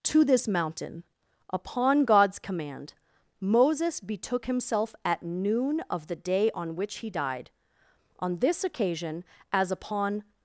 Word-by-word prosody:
To 310 0 +6
this 255 -3 +4
mountain, 170 -3 -3 0.5
upon 260 +9 +3
God's 200 -4 +6
command, 150 -6 -7 0.4
Moses 280 - +3
betook 220 +4 -5
himself 230 -3 -1
at 170 - 0
noon 215 - 0
of 155 -3 -4
the 175 - -4
day 190 +6 +1
on 165 -1 -5
which 205 +4 -4
he 225 - -7
died. 135 - -4 0.7
On 180 -1 -2
this 335 +8 +2
occasion, 175 - -3 0.3
as 190 -1 +2
upon 205 +1 -3
200 Hz, 130 wpm, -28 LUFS, 175-245 Hz, 0.7 s, To